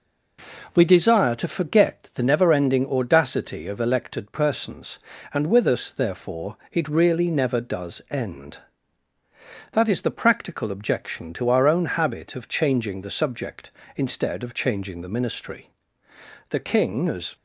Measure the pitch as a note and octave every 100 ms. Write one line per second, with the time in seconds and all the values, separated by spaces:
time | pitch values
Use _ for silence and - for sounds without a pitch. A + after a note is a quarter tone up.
0 | _ _ _ _ - - - - E3+ F3+
1 | G#3+ A3+ C3+ A#2 E3 - D#3+ A3 F3 -
2 | - - B2 D3+ F3+ C#3+ C#3 C3 C3+ C3
3 | B2 D#3+ D3 B2+ - F2+ E2+ G2+ A#2 B2+
4 | - - G2+ - D3+ C3 - D2 - -
5 | - - - C#3+ D3+ A#3+ F3+ B2 - -
6 | A2+ F2+ - E2 F2+ - _ E3+ D3+ D3+
7 | F3 E3 F3 D3+ B2+ A#2+ - F#2 F2 -
8 | - C#3 A2 C#2 C#2+ - _ _ _ _
9 | _ _ _ _ - - - A3 A3+ F#3
10 | D3+ - A3+ A3 - - G#2+ G2 G#2+ A#2
11 | - - - A2+ A#2+ B2+ C#3 E3+ D#3+ -
12 | D#3 F#2+ - C3 - - D3+ B2+ G#2+ F#2
13 | G2 - D3+ A#2+ F2 - - _ - -
14 | C3 - G#2 F2+ B2 - C3+ G2+ G2 F2
15 | F2+ A#2 A#2+ - - - - _ _ _
16 | _ - - - _ C#3+ - A3+ B2 G#2
17 | E3+ F#2+ E2+ -